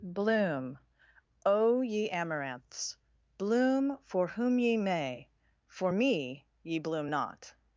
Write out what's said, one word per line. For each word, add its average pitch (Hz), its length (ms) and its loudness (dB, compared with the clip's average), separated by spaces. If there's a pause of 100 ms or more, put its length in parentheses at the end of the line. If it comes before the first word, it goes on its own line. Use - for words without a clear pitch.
Bloom, 180 760 0 (640)
O 220 360 4
ye 214 280 -2
amaranths! 151 880 -6 (400)
bloom 262 640 2
for 180 240 0
whom 240 320 0
ye 233 180 4
may, 165 540 -2 (380)
For 185 240 -2
me 175 560 0 (180)
ye 165 160 -4
bloom 156 320 -2
not! - 460 -4 (200)